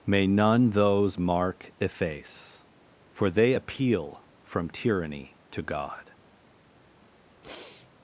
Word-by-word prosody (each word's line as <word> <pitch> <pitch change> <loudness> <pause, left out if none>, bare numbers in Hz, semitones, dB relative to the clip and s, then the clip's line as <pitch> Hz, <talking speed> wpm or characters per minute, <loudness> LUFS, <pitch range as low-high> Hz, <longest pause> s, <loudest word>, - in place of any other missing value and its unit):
May 100 -1 +3
none 110 +4 +5
those 100 -2 +3
mark 90 +1 -2
efface! - - -6 0.5
For 100 - 0
they 115 +7 +4
appeal 130 -3 -2
from 85 -2 -5
tyranny 80 - -4
to - - -8
God. - - -8
100 Hz, 90 wpm, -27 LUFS, 90-110 Hz, 0.5 s, none